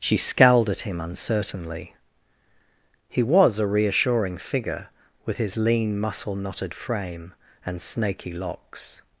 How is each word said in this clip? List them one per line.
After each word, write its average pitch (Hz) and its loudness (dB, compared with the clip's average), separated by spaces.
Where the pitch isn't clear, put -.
She 110 2
scowled 123 6
at 98 -2
him 87 -6
uncertainly. 85 -4
He - -2
was 123 4
a 104 2
reassuring 104 0
figure, 98 -4
with 107 -2
his 104 -2
lean, 110 2
muscle 104 -4
knotted 98 -6
frame, 87 -6
and 90 -4
snaky 101 -2
locks. - -8